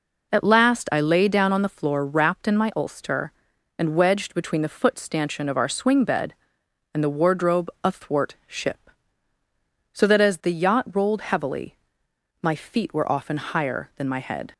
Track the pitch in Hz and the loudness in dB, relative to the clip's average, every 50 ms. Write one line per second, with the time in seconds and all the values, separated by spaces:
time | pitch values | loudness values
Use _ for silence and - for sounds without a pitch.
0 | _ _ _ _ _ _ - 208 - 202 220 226 233 240 240 - - - 151 151 | _ _ _ _ _ _ 0 2 4 6 6 6 6 4 2 0 -4 -2 -2 0
1 | 151 156 165 180 196 208 190 202 190 190 196 196 202 190 - - - 147 143 143 | 2 2 4 4 4 4 2 2 2 2 2 0 -2 -4 -6 -4 -4 -2 0 -2
2 | 143 139 147 156 151 160 185 _ - 220 208 214 220 220 - 156 143 - - - | -2 0 2 2 2 2 0 _ -2 0 0 0 0 0 -2 -4 -6 -6 -8 -12
3 | - - 139 - - 156 _ _ _ _ _ _ _ _ _ - 170 156 156 165 | -8 -6 -4 -4 -4 -8 _ _ _ _ _ _ _ _ _ -4 -2 0 2 2
4 | 180 180 202 202 - - _ - 165 - - 156 151 156 - - - 240 _ - | 4 4 2 0 -4 -6 _ -8 -6 -4 -2 -2 -2 -4 -4 2 2 2 _ 0
5 | - - - 156 147 147 - - 147 143 135 139 120 143 - - - 254 277 277 | -10 -6 -4 -4 -4 -4 -4 -6 -6 -2 0 0 -2 -2 -4 -2 0 2 2 4
6 | 226 - 131 98 - 151 - _ _ _ _ _ _ _ _ _ _ _ _ 151 | 2 2 0 -2 -2 -6 -10 _ _ _ _ _ _ _ _ _ _ _ _ -2
7 | 151 147 143 147 165 180 190 175 175 175 175 180 175 - - _ - 190 - - | -2 -2 0 2 2 2 2 2 0 0 0 0 -2 -4 -12 _ -4 -4 -4 -4
8 | - - 147 143 135 - - _ _ _ - - - 139 - _ _ _ _ _ | -8 -4 -2 -2 -2 -2 -6 _ _ _ -12 -6 -6 -6 -6 _ _ _ _ _
9 | _ _ _ _ _ _ _ _ _ _ _ _ _ _ _ _ _ _ _ - | _ _ _ _ _ _ _ _ _ _ _ _ _ _ _ _ _ _ _ 0
10 | 214 196 214 208 208 202 190 - - 175 170 160 170 185 214 254 - - 180 202 | 4 4 6 6 4 4 2 0 -4 -4 -2 0 0 2 2 0 -2 -2 -4 -2
11 | 196 208 214 202 - - - 170 151 131 143 - 62 - _ _ _ _ _ _ | 0 0 -2 -4 -4 -4 -4 -2 -2 -4 -6 -8 -10 -12 _ _ _ _ _ _
12 | _ _ _ _ _ _ _ _ - 165 156 - - - - 240 196 - - 151 | _ _ _ _ _ _ _ _ -2 -2 -2 -2 -8 -4 -4 -4 -4 -2 -4 -4
13 | - - 135 143 - - 156 147 - - - 165 151 131 120 - - _ _ - | -2 -2 -2 -4 -4 -6 -6 -6 -6 -4 -4 -2 -2 -2 -4 -6 -8 _ _ -8
14 | 139 131 131 131 - - 92 69 58 - - | -6 -4 -4 -6 -6 -6 -8 -8 -8 -10 -14